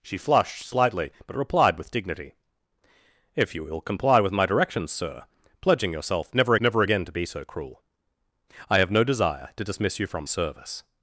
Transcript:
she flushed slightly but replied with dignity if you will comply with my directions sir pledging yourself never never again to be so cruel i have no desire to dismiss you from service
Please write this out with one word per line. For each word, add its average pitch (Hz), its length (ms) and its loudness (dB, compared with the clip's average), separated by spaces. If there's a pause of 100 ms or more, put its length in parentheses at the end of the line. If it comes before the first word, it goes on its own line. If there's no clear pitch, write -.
she - 160 -10
flushed - 480 2
slightly 110 460 0 (160)
but - 80 -12
replied 135 420 2
with - 140 -12
dignity 85 420 -6 (1000)
if 117 180 0
you 80 100 -8
will 78 180 -8
comply 123 380 2
with 98 120 2
my 98 140 2
directions 104 460 0
sir 65 340 -10 (360)
pledging 117 320 2
yourself 78 400 -4
never 120 260 4
never 110 240 2
again 98 240 2
to - 60 -16
be 87 140 -4
so 71 180 -10
cruel 67 380 -12 (880)
i 98 100 2
have 92 140 2
no 110 120 4
desire 85 520 0
to 107 80 -8
dismiss 101 340 -2
you 101 80 -2
from 82 200 -6
service - 600 -6 (180)